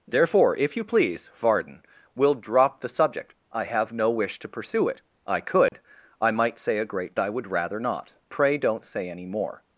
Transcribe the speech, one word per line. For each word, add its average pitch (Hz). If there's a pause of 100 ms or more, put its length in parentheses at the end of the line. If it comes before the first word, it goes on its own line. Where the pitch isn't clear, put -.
Therefore, 143
if 143
you 226
please, 143
Varden, 85 (320)
we'll 139
drop 120
the 120
subject. - (160)
I 113
have 113
no 113
wish 110
to -
pursue 143
it. - (240)
I 90
could. - (400)
I 113
might 113
say 113
a 110
great 95
I 101
would 110
rather 90
not. 113 (120)
Pray 143
don't 113
say 92
any 90
more. 95 (160)